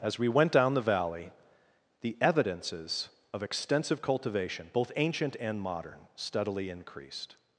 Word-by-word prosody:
As 105 -2 -2
we 120 +1 +2
went 150 +7 +6
down 130 -1 +7
the 130 - +3
valley 90 -5 0 0.7
the 115 -2 -4
evidences 90 - +1 0.2
of - - -6
extensive 145 +1 0
cultivation, 105 - -2
both 120 0 +1
ancient 150 -1 +1
and 110 -3 -4
modern, 90 -4 -7
steadily 100 -2 -3
increased. 90 -6 -11
110 Hz, 135 wpm, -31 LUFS, 90-135 Hz, 0.7 s, down